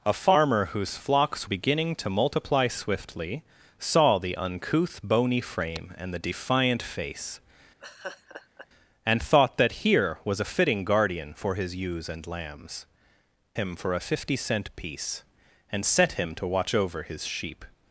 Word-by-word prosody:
A 105 - +2
farmer 150 - +5
whose 100 -1 -4
flocks 140 +1 +1
beginning 145 - 0
to - - -4
multiply 135 +5 +2
swiftly - - -5 0.3
saw - - +5
the 90 -1 -4
uncouth, 95 - -2
bony 120 +4 +2
frame 80 -1 -6
and 90 +1 -9
the 85 - -5
defiant 125 +8 +1
face, - - -6 1.7
and 115 +1 +3
thought 140 -5 +5
that 120 - +2
here 215 -2 +4
was 100 -2 -2
a - - -2
fitting 145 - +2
guardian 90 -8 +1
for 100 -2 -3
his 90 -3 -5
ewes 85 -3 -6
and 80 -1 -10
lambs. 85 -4 -9 0.7
Him 90 -3 -3
for 90 - -3
a 90 - -1
fifty 145 +2 -2
cent 105 -4 -2
piece - - -6 0.5
and 100 0 -4
set 180 -1 +6
him 80 -2 -3
to 90 - -5
watch 95 +3 -1
over 95 -6 0
his - - -8
sheep. - - -6
100 Hz, 145 wpm, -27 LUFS, 90-130 Hz, 1.7 s, set